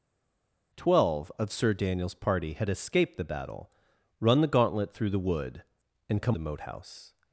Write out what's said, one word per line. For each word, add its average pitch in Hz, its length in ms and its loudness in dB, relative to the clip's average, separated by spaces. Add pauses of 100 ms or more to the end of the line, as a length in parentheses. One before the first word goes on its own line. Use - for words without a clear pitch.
(760)
Twelve 98 600 2
of 107 140 -2
Sir 113 220 2
Daniel's 92 420 -2
party 85 380 -2
had 98 160 -4
escaped - 480 -2
the 90 80 -6
battle, 67 460 -10 (480)
run 120 220 6
the 160 60 4
gauntlet 110 460 2
through 104 180 -2
the 98 80 0
wood, 80 440 -2 (460)
and 104 120 0
come 113 160 0
the 92 60 0
Moat 76 220 -6
House. - 540 -16 (180)